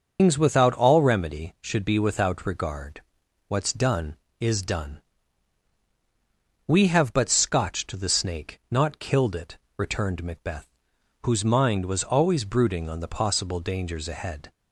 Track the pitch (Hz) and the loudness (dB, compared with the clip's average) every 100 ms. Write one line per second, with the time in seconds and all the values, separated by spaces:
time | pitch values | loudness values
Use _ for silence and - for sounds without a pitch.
0 | _ - 190 143 156 135 127 120 123 160 | _ 4 4 6 2 6 4 4 6 6
1 | 139 107 82 76 80 _ - 113 98 107 | 6 2 -2 -6 -10 _ -4 -4 0 2
2 | 104 - 92 92 - 85 82 73 69 - | 0 0 -2 0 -6 -4 -6 -6 -12 -16
3 | _ _ _ _ _ 101 - - 127 92 | _ _ _ _ _ -4 -4 0 0 0
4 | 76 71 _ _ 117 107 92 87 73 71 | -4 -12 _ _ -2 -2 -2 -6 -6 -14
5 | _ _ _ _ _ _ _ _ _ _ | _ _ _ _ _ _ _ _ _ _
6 | _ _ _ _ _ _ - 170 196 170 | _ _ _ _ _ _ 2 4 6 4
7 | 135 131 120 - - 139 95 - - 92 | 2 0 2 0 2 0 -2 -6 -10 -8
8 | 92 - 95 82 - - _ 120 151 - | -2 -2 -2 -8 -12 -20 _ 0 0 -2
9 | - 135 127 87 82 - _ - 101 - | 0 2 2 -2 -10 -20 _ -8 -6 -2
10 | 101 87 85 82 87 76 - _ _ _ | -2 -4 -6 -8 -8 -10 -14 _ _ _
11 | _ _ - 113 107 120 131 101 90 95 | _ _ -2 0 2 2 2 0 -2 -4
12 | - 131 175 170 101 120 120 90 80 82 | 0 2 2 0 -2 2 2 0 -6 -8
13 | 82 - 107 - 92 90 87 92 90 82 | -8 -4 -2 -2 -4 -6 -4 -4 -4 -6
14 | 78 76 95 76 - _ _ | -8 -8 -10 -10 -16 _ _